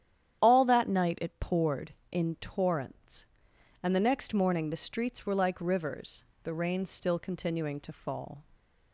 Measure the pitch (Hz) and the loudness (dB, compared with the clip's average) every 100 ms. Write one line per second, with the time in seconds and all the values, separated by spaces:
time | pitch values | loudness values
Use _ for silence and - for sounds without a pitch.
0 | _ _ _ _ 220 254 254 247 226 190 | _ _ _ _ 6 8 6 4 4 2
1 | 175 170 170 _ - 175 160 139 160 - | 2 0 -6 _ -2 2 2 0 -6 -16
2 | _ 175 165 160 - - 185 160 123 - | _ -2 -2 -4 -8 0 0 0 -4 -12
3 | - - - _ _ _ _ _ 180 185 | -18 -18 -18 _ _ _ _ _ 0 2
4 | 220 269 - 214 185 170 156 160 - - | 2 0 0 0 2 2 -2 -4 -4 -4
5 | 240 - - 196 185 185 175 185 156 - | -4 -4 -4 0 0 0 -2 0 -2 -6
6 | - - _ _ - 160 170 185 190 - | -8 -10 _ _ -8 -4 -2 -2 -4 -2
7 | 180 170 - 180 170 165 151 143 - - | -2 -2 -4 -4 -2 -2 -2 -6 -10 -10
8 | - 131 135 143 - - _ _ _ | -8 -8 -10 -14 -20 -20 _ _ _